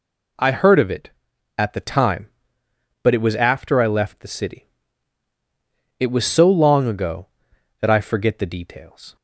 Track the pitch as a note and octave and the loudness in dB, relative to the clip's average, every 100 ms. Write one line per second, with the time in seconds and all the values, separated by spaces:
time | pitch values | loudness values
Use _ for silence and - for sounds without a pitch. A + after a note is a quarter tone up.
0 | _ _ _ - C3 B2+ F#3+ F#3 G2 F2 | _ _ _ -2 -2 2 4 4 2 -6
1 | - _ _ _ _ - G#2+ - - - | -10 _ _ _ _ -6 -4 -6 -4 0
2 | A#2 F2+ G#2 _ _ _ _ _ _ _ | 0 -2 -10 _ _ _ _ _ _ _
3 | B2 A#2 A2+ A2 A#2+ C3 - C3 A2+ G#2 | 0 2 -2 0 0 -2 -2 0 0 0
4 | G#2 _ - - F#2+ - _ _ _ _ | -4 _ -18 -10 -10 -10 _ _ _ _
5 | _ _ _ _ _ _ _ _ _ _ | _ _ _ _ _ _ _ _ _ _
6 | B2+ B2 - - F3 F#3 D3+ C#3+ B2+ G2 | -4 -2 -2 4 4 4 4 2 0 -4
7 | F2+ E2+ - _ _ _ _ _ G#2+ A2 | -6 -8 -14 _ _ _ _ _ 0 0
8 | - G#2+ G#2+ - F#2 F2+ E2+ - E2 _ | 0 -2 -2 -2 -8 -8 -14 -18 -20 _
9 | - _ | -20 _